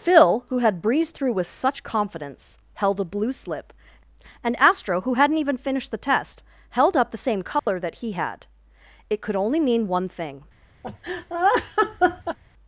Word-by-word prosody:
Phil, 325 -8 +7
who 255 - -1
had 220 -8 +2
breezed 300 - +1
through 265 -4 -1
with 180 -4 -1
such 265 +8 -1
confidence, 165 -10 -5
held 200 -1 0
a - - -1
blue 205 +8 -3
slip, - - -6 0.7
and 235 0 +1
Astro, 195 - +5
who 255 +5 -1
hadn't 290 +4 +4
even 285 -3 0
finished 270 0 -4
the 220 - -4
test, 270 +6 -1 0.2
held 295 +9 +3
up 240 -3 +3
the 225 - -9
same 215 -2 0
color 210 -4 -1
that 175 -2 -6
he 230 -2 -7
had. 185 - -5 0.6
It 210 0 -2
could 210 -1 -4
only 220 +11 +1
mean 235 -8 +2
one 180 0 -1
thing. 150 -6 -10
230 Hz, 160 wpm, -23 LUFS, 190-270 Hz, 0.7 s, Phil